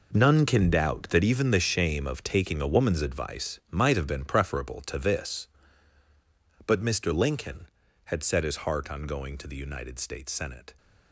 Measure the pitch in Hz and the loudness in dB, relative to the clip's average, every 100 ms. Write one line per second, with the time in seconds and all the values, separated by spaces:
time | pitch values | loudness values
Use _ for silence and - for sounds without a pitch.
0 | _ 107 131 156 147 120 90 82 76 - | _ 6 6 6 4 4 6 4 2 -2
1 | - 87 101 127 135 98 - - 85 73 | 0 2 4 2 2 2 2 0 0 0
2 | 69 67 - 98 92 78 71 92 127 80 | -4 -6 0 0 0 -2 2 4 4 0
3 | 71 65 60 - - - _ 82 135 110 | -2 -4 -8 -8 -10 -10 _ 0 2 2
4 | 71 69 67 113 98 69 - - - 71 | 0 -4 0 0 2 -4 -6 -10 -8 -2
5 | 82 98 - - - _ _ _ _ _ | 0 0 -4 -10 -12 _ _ _ _ _
6 | _ _ _ _ _ _ - 107 117 110 | _ _ _ _ _ _ 0 0 2 -2
7 | - 80 131 147 - 64 87 _ _ _ | 0 2 2 0 -8 -12 -16 _ _ _
8 | - 80 - 90 78 - - 76 73 71 | -8 -4 0 0 0 -4 -4 -4 -4 -10
9 | 73 71 67 67 69 69 69 67 62 60 | -6 -6 -8 -10 -10 -10 -8 -10 -10 -10
10 | - 62 - - 71 62 - - _ _ | -8 -8 -8 -6 -6 -10 -18 -20 _ _
11 | _ | _